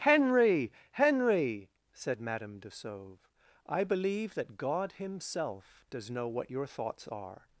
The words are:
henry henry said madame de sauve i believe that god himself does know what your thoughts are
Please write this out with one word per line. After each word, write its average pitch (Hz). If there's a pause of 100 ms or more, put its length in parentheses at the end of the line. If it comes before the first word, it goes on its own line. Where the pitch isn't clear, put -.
henry 247 (220)
henry 208 (240)
said 123
madame 110
de 98
sauve 98 (480)
i 190
believe 196
that 120
god 170
himself 170
does 113
know 120
what 117
your 131
thoughts -
are 101 (160)